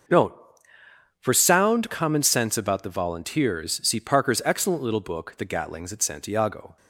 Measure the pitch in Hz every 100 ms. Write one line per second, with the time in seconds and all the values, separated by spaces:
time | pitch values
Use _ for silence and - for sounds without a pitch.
0 | _ 175 104 - - _ _ - - -
1 | _ _ - 120 - 180 208 233 220 -
2 | 160 151 143 127 113 117 101 95 98 95
3 | 87 85 82 156 127 85 82 - - 113
4 | - 139 131 110 151 180 208 165 123 110
5 | 92 82 - - 98 87 78 80 87 107
6 | - 76 - 104 107 - - -